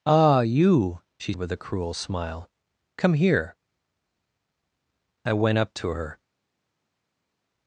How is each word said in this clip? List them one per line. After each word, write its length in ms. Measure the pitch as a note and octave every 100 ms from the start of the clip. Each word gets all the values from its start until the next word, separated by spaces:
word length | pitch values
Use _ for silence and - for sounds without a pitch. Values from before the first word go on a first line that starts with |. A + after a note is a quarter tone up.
"Ah, 340 | - D#3 D#3 C3+
you!" 600 | A#2 B2+ F#3 E3 F#2 E2+ _ _
she 120 | - F2+
with 160 | F2+
a 120 | F2+
cruel 300 | - G2 E2+
smile. 560 | E2+ - F#2 E2 D#2+ F2+ _ _ _ _ -
"Come 180 | F#3
here." 420 | D3+ F#3+ A#2+ D#2+ _ _ _ _ _ _ _ _ _ _ _ _ _ _ _ _ _
I 100 | A2+
went 260 | G#2+ A2 A2
up 120 | A2 -
to 140 | F2
her. 280 | E2 D#2 - _ _ _ _ _ _ _ _ _ _ _ _ _ _